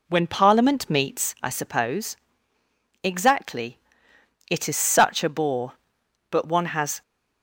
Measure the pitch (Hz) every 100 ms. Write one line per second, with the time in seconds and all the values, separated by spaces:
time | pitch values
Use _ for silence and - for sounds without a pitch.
0 | _ 175 170 - 196 220 254 277 - 147
1 | 135 - - - - - 139 139 117 165
2 | 226 - _ _ _ _ _ _ _ _
3 | 190 180 226 269 - 120 117 - _ _
4 | _ _ _ _ - 170 - 147 - -
5 | 220 - 160 147 151 127 123 _ _ _
6 | _ _ _ 170 160 175 170 156 147 -
7 | _ _ _ _